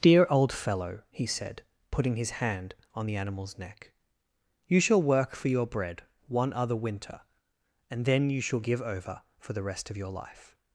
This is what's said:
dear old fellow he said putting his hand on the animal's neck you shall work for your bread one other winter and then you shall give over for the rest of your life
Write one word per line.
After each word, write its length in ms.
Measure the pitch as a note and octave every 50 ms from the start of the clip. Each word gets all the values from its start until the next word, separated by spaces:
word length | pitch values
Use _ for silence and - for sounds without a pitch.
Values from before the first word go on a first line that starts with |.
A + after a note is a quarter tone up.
dear 240 | - E3+ E3+ F3 F3+ -
old 200 | C#3+ C3+ C3+ B2+
fellow 520 | - - - - G2+ F#2 F2+ F2 F#2+ G#2 _ _
he 160 | _ - B2
said 340 | A2 - - G2+ - - - _ _ _ _ _ _
putting 240 | - - B2+ C3 A#2+
his 260 | A2+ A#2 - - -
hand 320 | B2+ A2+ G2+ F#2 F#2 F#2 - _ _ _ _
on 100 | A2+ A2
the 140 | G#2+ G#2+
animal's 400 | G2 G2 G2+ G2 F#2+ F#2+ G2 -
neck 340 | - F#2 F2+ - _ - - _ _ _ _ _ _ _ _ _ _ _ _ _ _ _
you 140 | _ F3 F#3
shall 220 | E3+ - A3+ G3
work 340 | D#3+ C#3 C3+ C3+ C3 - -
for 140 | - - C#3
your 180 | B2+ B2 A#2+
bread 360 | A2+ - A2 F#2 F2 F2 - - _ _ _ _
one 260 | - A#2+ A#2+ B2+ C#3 -
other 240 | A#2+ B2 A#2 A#2+
winter 420 | A2 A2+ A2+ G#2 G2+ - - - - _ _ _ _ _ _ _ _ _ _ _ _ _ _
and 160 | B2 A#2 A#2+
then 240 | C3+ C3 C3+ C#3+ C#3
you 100 | C#3 C3
shall 220 | - - - A#2
give 240 | G#2+ A#2 A#2+ B2 A#2
over 400 | A#2 G2+ F#2 - - - - _ _ _ _
for 140 | - - A2
the 100 | G#2 G2
rest 260 | G2 F#2 - - -
of 80 | G2+
your 160 | G2 G2 F#2+
life 460 | F#2+ F#2 - - - - - - _ _ _ _